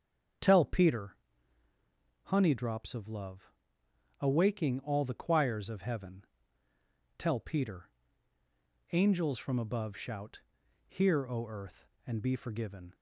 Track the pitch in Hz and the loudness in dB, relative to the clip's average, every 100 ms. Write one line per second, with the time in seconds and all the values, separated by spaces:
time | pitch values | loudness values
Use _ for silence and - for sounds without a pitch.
0 | _ _ _ _ - 190 135 - 175 120 | _ _ _ _ 6 6 6 4 4 2
1 | 101 - _ _ _ _ _ _ _ _ | -8 -16 _ _ _ _ _ _ _ _
2 | _ _ - 196 185 127 120 110 - 120 | _ _ 0 4 4 2 -2 -4 -6 -10
3 | 101 110 95 95 - _ _ _ _ _ | -6 -8 -8 -12 -20 _ _ _ _ _
4 | _ _ 139 143 196 202 147 127 147 143 | _ _ 0 4 2 2 -2 -2 0 0
5 | 131 123 - 160 135 110 98 107 120 113 | 0 -4 0 2 2 -2 -6 -6 -6 -6
6 | 95 95 _ _ _ _ _ _ _ _ | -8 -16 _ _ _ _ _ _ _ _
7 | _ - 170 123 - 156 120 90 - _ | _ -4 -2 -2 -2 -4 -4 -8 -16 _
8 | _ _ _ _ _ _ _ _ _ 175 | _ _ _ _ _ _ _ _ _ 2
9 | 202 175 156 123 - 123 110 117 110 101 | 4 4 0 -2 -2 -2 -2 -4 -4 -8
10 | - 104 104 - _ _ _ _ _ - | -8 -8 -10 -16 _ _ _ _ _ 0
11 | 196 156 127 120 113 107 98 - _ _ | 2 4 0 -4 -4 -8 -10 -14 _ _
12 | - 113 120 131 123 110 107 98 90 _ | -6 -2 0 -2 -4 -6 -6 -8 -16 _